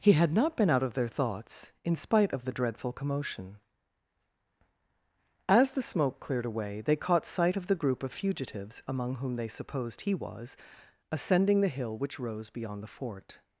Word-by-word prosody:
He 205 - +9
had 160 0 +4
not 310 - +3
been 205 -8 +5
out 130 -2 +5
of 130 -3 -2
their 125 -2 +1
thoughts, 115 - -4
in 170 0 +2
spite 210 +3 +3
of 135 -2 -3
the 130 - -3
dreadful 125 0 -2
commotion. 135 -8 -5 1.9
As 255 +7 +7
the 265 - -1
smoke 140 - 0
cleared 125 -3 -2
away 110 -3 -4
they 150 +7 +4
caught 170 +1 +2
sight 175 +1 +2
of 190 -3 -4
the 195 - +4
group 140 -7 0
of 135 -1 -4
fugitives, 125 - -4
among 130 -1 -2
whom 125 -1 -3
they 120 -1 -3
supposed 120 +1 -6
he 200 -1 +1
was, 120 - -9 0.5
ascending 195 +6 +4
the 200 - +5
hill 125 -8 -4
which 140 +4 -4
rose 110 -4 -6
beyond 105 -3 -7
the 110 - -10
fort. 110 -3 -10
135 Hz, 180 wpm, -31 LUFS, 115-175 Hz, 1.9 s, He